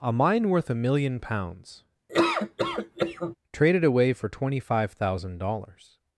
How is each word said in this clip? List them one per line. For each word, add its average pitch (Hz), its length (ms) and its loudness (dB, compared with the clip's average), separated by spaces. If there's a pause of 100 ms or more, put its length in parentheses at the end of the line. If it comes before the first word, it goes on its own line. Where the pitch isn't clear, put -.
A 123 80 0
mine 185 380 2
worth 180 220 2
a 123 40 0
million 127 440 0
pounds, 90 640 -6 (1700)
traded 170 320 4
away 127 260 4
for 117 160 -4
twenty 135 320 -4
five 110 320 0
thousand 95 460 -2
dollars! 98 640 -8 (180)